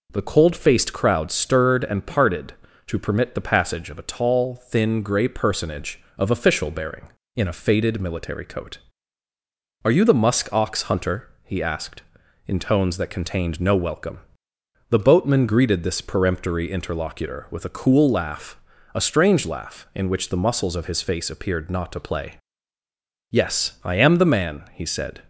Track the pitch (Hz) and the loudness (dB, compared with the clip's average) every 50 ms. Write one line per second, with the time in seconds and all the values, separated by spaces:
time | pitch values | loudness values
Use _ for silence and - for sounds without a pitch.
0 | _ _ - 104 98 - - 151 156 175 170 - - 156 127 107 - - - - | _ _ -6 -6 -6 2 4 6 6 6 4 4 4 4 4 4 2 -2 -4 0
1 | - 113 95 80 80 85 - - - - 131 127 123 127 127 127 131 - 104 98 | 2 2 2 2 0 -4 -6 -6 -2 2 2 4 4 4 2 0 -2 -2 -4 -6
2 | - - - 147 135 110 90 76 67 - - _ - _ _ _ _ - - 104 | -6 -4 0 2 2 2 2 -2 -8 -12 -18 _ -20 _ _ _ _ -6 -6 -4
3 | - - 101 110 123 - - - - - 117 95 85 - - 85 82 - 73 67 | -2 0 0 0 0 0 -4 -8 -2 2 2 2 2 0 -6 -8 -8 -12 -14 -12
4 | - - - - 120 120 127 127 123 127 123 120 _ _ - 117 110 110 113 110 | -14 -14 -6 -2 0 2 2 2 0 -2 -6 -12 _ _ 0 0 2 2 0 -2
5 | 104 104 101 101 117 127 - - - 107 95 - 87 80 76 73 - - - - | -2 0 0 0 0 -2 -2 0 -2 0 0 -2 -6 -6 -8 -8 -10 -10 -12 -14
6 | _ _ _ - 98 101 120 - - 185 160 - - 76 80 82 80 78 - - | _ _ _ -4 0 0 0 2 2 2 2 2 -4 -6 -6 -6 -8 -8 -10 -14
7 | - - _ _ _ _ _ 123 104 90 85 - - - 107 107 107 117 110 104 | -18 -20 _ _ _ _ _ -4 -4 -4 -4 -4 0 2 2 2 2 0 -2 -4
8 | 95 85 82 82 - - - - - - - - - - - - _ _ _ _ | -6 -6 -6 -8 -8 -8 -10 -10 -10 -10 -12 -12 -12 -12 -18 -20 _ _ _ _
9 | _ _ _ _ _ _ _ _ _ _ _ _ _ _ _ _ _ 113 117 170 | _ _ _ _ _ _ _ _ _ _ _ _ _ _ _ _ _ 2 4 6
10 | 220 233 185 120 107 117 - - - - - 110 107 98 - - - - 110 90 | 6 6 6 6 4 2 2 0 -6 -2 0 -2 -2 0 -4 -8 -2 -2 -2 -2
11 | - 87 87 113 - - _ _ _ _ 98 90 80 82 76 - - - - - | 0 -4 -4 -4 -8 -18 _ _ _ _ -6 -4 -4 -4 -4 -6 -10 -14 -16 -20
12 | _ _ _ _ _ _ _ _ _ - 101 87 - - 110 98 95 92 85 95 | _ _ _ _ _ _ _ _ _ -4 -4 -4 0 0 2 2 2 0 -2 -4
13 | 90 - - 95 85 - - 95 87 85 80 85 87 95 101 92 85 82 78 - | -6 -6 -6 -8 -6 -4 -4 -4 -2 -2 -4 -2 0 2 2 2 0 -2 -6 -6
14 | - 82 - - - _ _ _ _ _ _ _ _ _ _ _ _ _ 120 110 | -10 -10 -10 -12 -18 _ _ _ _ _ _ _ _ _ _ _ _ _ 0 4
15 | 101 127 156 180 - 143 139 135 127 110 107 120 131 113 101 85 85 90 - - | 6 6 6 6 6 4 2 2 2 4 4 2 4 4 2 0 0 -4 -6 -6
16 | - - - 98 92 92 90 - - 92 85 85 85 73 95 92 - - 87 80 | -10 -4 0 2 2 2 2 0 -4 -4 -2 -2 -4 -4 -4 -6 -4 -4 -6 -4
17 | 80 78 - - 82 71 65 71 - - - 85 - 95 - - - 131 131 143 | -6 -6 -6 -8 -8 -8 -8 -12 -12 -12 -12 -10 -10 -10 -12 0 2 4 6 6
18 | 151 139 113 92 85 78 76 - - - - _ _ _ _ _ _ _ - 95 | 6 4 4 0 -2 -4 -8 -10 -14 -18 -20 _ _ _ _ _ _ _ -4 -4
19 | - - - 151 175 202 196 143 - 85 73 62 52 - - - - _ _ - | -4 0 2 2 4 4 4 2 0 -4 -8 -8 -10 -14 -18 -20 -20 _ _ -6
20 | 95 92 90 90 - - 95 90 90 113 123 - - 90 85 87 82 - 85 - | -2 -2 -2 -4 -4 -4 -2 0 0 0 0 -2 -4 -4 -4 -6 -6 -6 -6 -6
21 | - - 90 85 - - - - - 101 90 82 82 87 90 92 87 - - 85 | -4 -4 -4 -4 -6 -10 -10 -8 -6 -4 -4 -4 -4 -4 -6 -6 -6 -6 -10 -12
22 | - - 82 76 69 73 - - _ _ _ _ _ _ _ _ _ _ _ _ | -8 -6 -6 -6 -6 -10 -16 -20 _ _ _ _ _ _ _ _ _ _ _ _
23 | _ _ _ _ _ _ - 117 98 - - - - - - _ _ 92 90 95 | _ _ _ _ _ _ 0 0 0 0 -2 -4 -4 -6 -8 _ _ -4 2 4
24 | 123 151 170 170 175 170 131 101 90 80 73 71 76 - - - 85 - - - | 6 6 6 6 4 4 4 2 0 -4 -6 -10 -14 -18 -10 -10 -8 -6 -6 -6
25 | 67 65 - - - | -6 -8 -10 -14 -20